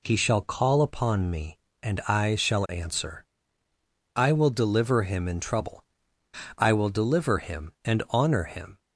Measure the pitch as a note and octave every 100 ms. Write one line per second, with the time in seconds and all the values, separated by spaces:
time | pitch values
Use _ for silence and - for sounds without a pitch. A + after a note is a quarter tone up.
0 | - A2 - A2 - - B2+ C#3+ D3 -
1 | A#2+ G#2 F2+ E2 D#2 - _ _ A2 F#2+
2 | - G#2 G#2 G#2+ - G#2+ G2 F2 E2+ -
3 | - - _ _ _ _ _ _ _ _
4 | _ - C3 D3+ D3+ B2 A2 G#2+ A#2 B2
5 | F#2+ F#2+ F2+ F2 - A2+ - - _ _
6 | _ _ _ - - - A2+ A2 G#2 G#2
7 | A2+ E3 D#3 F#2+ - D#2+ D2+ _ - A2+
8 | - A#2 D#3 A#2+ E2 - F2 - _